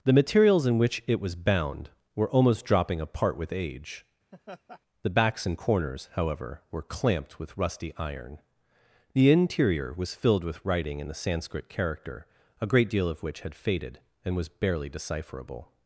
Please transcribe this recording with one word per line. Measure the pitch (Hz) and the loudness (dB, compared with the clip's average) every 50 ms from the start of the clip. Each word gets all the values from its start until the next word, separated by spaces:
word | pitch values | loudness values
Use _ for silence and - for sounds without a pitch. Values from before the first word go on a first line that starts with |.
| _ | _
The | 135 127 | 6 6
materials | 135 139 - - 214 214 208 196 175 139 | 6 6 6 6 6 8 8 6 6 4
in | 123 117 113 | 2 4 4
which | 117 117 - - _ | 4 2 0 -4 _
it | - 117 90 | -2 -2 0
was | 98 92 85 | -2 -6 -6
bound | 87 85 104 98 90 78 71 67 71 73 - _ _ _ _ _ | -2 0 2 2 2 0 -2 -6 -8 -12 -14 _ _ _ _ _
were | 107 107 - | -2 -2 2
almost | - 131 131 123 113 - - | 4 4 6 6 4 2 2
dropping | - 104 92 87 - 90 80 | 2 2 2 2 0 -2 -4
apart | 78 - - - 120 95 65 | -4 -8 -4 0 0 0 0
with | 65 82 - 85 | -2 -6 -6 -4
age; | 95 90 76 62 67 76 - - - _ _ _ _ _ _ - - _ 214 185 _ _ _ 233 _ _ _ _ _ | -6 -6 -6 -8 -10 -14 -16 -18 -18 _ _ _ _ _ _ -20 -20 _ -16 -18 _ _ _ -20 _ _ _ _ _
the | - 107 | -6 0
backs | 90 117 113 110 - - - | 2 2 2 2 -2 -4 -6
and | 98 85 | -6 -6
corners, | - - - 110 92 80 67 65 - - _ | -4 0 0 0 0 0 -4 -6 -10 -12 _
however, | - - 85 80 76 - - 60 73 - _ _ | -4 -4 -2 -2 -4 -6 -8 -12 -12 -16 _ _
were | - 80 76 | -10 -10 -10
clamped | _ - - - 123 95 76 71 _ - - | _ -8 -2 0 0 0 0 -4 _ -14 -14
with | 80 - - 98 | -14 -12 -6 -4
rusty | 92 85 - - 85 80 - - | -4 -4 -4 -8 -10 -12 -8 -8
iron. | 82 76 71 65 60 64 76 - _ _ _ _ _ _ _ _ _ _ _ _ _ _ _ | -8 -8 -8 -10 -12 -14 -16 -18 _ _ _ _ _ _ _ _ _ _ _ _ _ _ _
The | 135 131 139 | 4 6 6
interior | 151 175 180 175 - - 143 104 85 73 67 62 | 8 6 4 2 0 0 2 2 2 0 -4 -6
was | 73 90 90 - - | -6 -6 -6 -6 -6
filled | - - 120 107 95 85 | 0 2 2 2 4 0
with | 82 78 - _ | -4 -8 -6 _
writing | 95 90 87 80 73 73 73 | -2 -2 -2 -2 -4 -6 -6
in | 73 73 | -8 -8
the | 76 - | -10 -6
Sanskrit | - 101 85 82 - - - 78 - _ | -4 -2 -2 -2 -4 -6 -10 -10 -12 _
character, | - - 95 82 76 - _ 71 65 - - _ _ _ _ _ _ _ | -4 -4 -2 -2 -4 -6 _ -14 -12 -12 -16 _ _ _ _ _ _ _
a | 113 101 | -4 2
great | 127 123 120 98 | 4 4 4 4
deal | 110 98 92 85 | 0 0 0 0
of | 78 - - | -2 -4 -6
which | 80 73 - | -8 -8 -8
had | - 80 - | -12 -12 -12
faded | - - 110 95 82 - 62 64 - _ _ _ _ _ | -6 -4 -2 -2 -2 -4 -10 -14 -16 _ _ _ _ _
and | 95 90 | -4 -4
was | 90 82 - | -4 -4 -6
barely | _ _ 104 95 87 78 71 71 | _ _ -2 -2 -2 -2 -4 -8
decipherable. | 71 82 - - 80 78 78 - - 65 64 - 65 60 - _ _ _ _ | -10 -10 -8 -6 -6 -8 -8 -10 -12 -14 -12 -12 -14 -14 -14 _ _ _ _